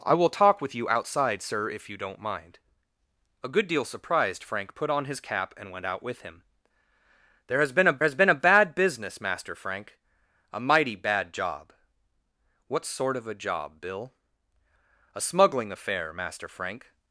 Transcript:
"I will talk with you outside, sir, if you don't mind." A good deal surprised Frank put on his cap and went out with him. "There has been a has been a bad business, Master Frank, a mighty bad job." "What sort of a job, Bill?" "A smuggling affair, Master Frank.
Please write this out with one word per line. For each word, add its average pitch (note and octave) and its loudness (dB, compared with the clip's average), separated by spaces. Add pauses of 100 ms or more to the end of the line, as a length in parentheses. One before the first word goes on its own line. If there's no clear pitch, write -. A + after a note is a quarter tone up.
"I D3 4
will E3+ 4
talk G3+ 6
with C3+ -6
you A#2 -4
outside, A2+ 0
sir, G#2+ -4
if - -10
you G2+ -12
don't G2 -10
mind." F2 -8 (880)
A B2+ -8
good F#3 2
deal D3+ 0
surprised A#2 -2
Frank G2+ -6
put D3+ -4
on C#3+ 0
his C3+ -8
cap G2 -4
and G2+ -14
went F#2 -10
out F#2 -4
with A#2+ -8
him. E2 -18 (1000)
"There C3 0
has C#3+ 2
been F3+ 4
a D3+ 6
has D3+ 2
been F#3+ 6
a D#3 4
bad F#3+ 6
business, B2+ -2
Master F#2 -6
Frank, G2 -10 (520)
a G#2 -8
mighty C3+ 2
bad F#2+ -2
job." D#2+ -6 (920)
"What - -4
sort C3 -2
of A2+ -8
a G#2+ -8
job, D#2+ -6
Bill?" F#2+ -10 (1000)
"A G2+ -6
smuggling C3+ 2
affair, F2+ -4
Master F2 -8
Frank. F#2+ -12 (180)